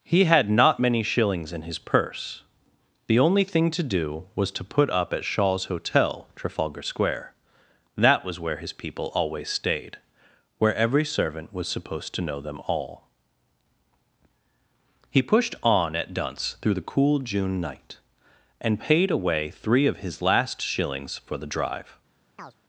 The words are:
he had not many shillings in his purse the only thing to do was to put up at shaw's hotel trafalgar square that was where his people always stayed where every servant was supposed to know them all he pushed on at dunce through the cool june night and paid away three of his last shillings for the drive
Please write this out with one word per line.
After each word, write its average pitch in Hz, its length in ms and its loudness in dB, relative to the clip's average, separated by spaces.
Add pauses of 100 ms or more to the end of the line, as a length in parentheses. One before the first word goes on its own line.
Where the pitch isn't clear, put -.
he 180 220 4
had 151 240 4
not 120 300 6
many 120 240 2
shillings 92 500 0
in 82 100 -6
his 82 160 -8
purse - 640 -2 (640)
the 113 120 4
only 180 240 4
thing 165 280 0
to 170 120 -4
do 85 520 -2
was 101 160 0
to - 120 -8
put - 260 2
up 90 240 0
at 82 120 -4
shaw's 95 400 0
hotel 90 680 0
trafalgar - 460 -4
square 80 520 -2 (640)
that 123 300 4
was 85 140 -6
where 82 180 -2
his 82 160 -10
people 78 400 -8
always 78 360 -2
stayed - 480 -4 (600)
where 107 180 2
every 120 300 2
servant 78 480 -4
was 90 140 -4
supposed - 480 -8
to - 60 -4
know 73 200 -4
them 73 260 -8
all 78 400 -6 (2000)
he 131 120 4
pushed 226 400 2
on 90 340 4
at - 180 -4
dunce 71 480 -6
through 107 120 2
the 90 80 -2
cool 143 380 0
june 98 400 -2
night - 380 -8 (640)
and 107 200 0
paid 175 340 0
away 85 380 0
three 131 360 2
of 101 120 0
his 87 240 -8
last 107 400 2
shillings 69 560 -4
for - 200 -8
the 73 100 -8
drive - 500 -6 (720)